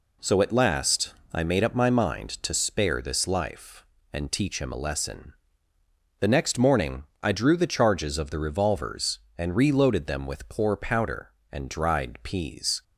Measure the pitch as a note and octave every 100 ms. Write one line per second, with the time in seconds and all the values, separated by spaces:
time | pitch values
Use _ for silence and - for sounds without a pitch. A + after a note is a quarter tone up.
0 | _ _ - F#2+ - A#2 B2 C#2 - -
1 | - - - E2 E2 F2+ A2 A#2+ B2 B2
2 | G2 A1 G#2+ - - - - - G2 B1
3 | C2+ C2 - F#2 D2 - - - _ _
4 | _ D2 C#2+ - G2+ - C2+ A#1+ D2 D2
5 | - - C2 - _ _ _ _ _ _
6 | _ _ G2+ C3 - - B2+ B2+ D2 C2
7 | - _ G#2+ F#2 B2+ E3+ E3+ - A2+ F2+
8 | D2+ D2 D2+ D#2+ D2+ D#2 G#2 G2+ A1+ -
9 | - - _ - F2 F2+ D3 C3+ C3+ G2
10 | D2 C#2 C#2 C#2+ - - G#2+ G2 - A2+
11 | A2 A1 - _ _ C#2+ C2 - D#2+ D#2
12 | B1+ - - F#2+ D2+ B1 - - _